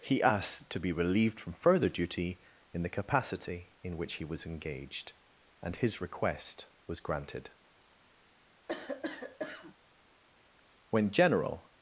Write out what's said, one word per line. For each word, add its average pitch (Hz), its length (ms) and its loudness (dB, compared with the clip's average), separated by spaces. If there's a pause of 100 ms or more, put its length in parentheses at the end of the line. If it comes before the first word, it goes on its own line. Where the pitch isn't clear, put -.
He 135 200 2
asked - 480 4
to 101 80 -2
be 90 120 0
relieved 92 480 2
from 85 140 -8
further 175 360 4
duty 87 520 -2 (320)
in 87 80 -2
the 87 80 -2
capacity 95 920 -2
in 87 140 -6
which 82 180 -4
he 82 100 -6
was 78 220 -6
engaged 76 680 -8 (480)
and 90 140 -4
his - 260 2
request - 680 -2 (160)
was 82 160 -6
granted. 71 480 -6 (3500)
When 107 200 4
General 131 600 4 (100)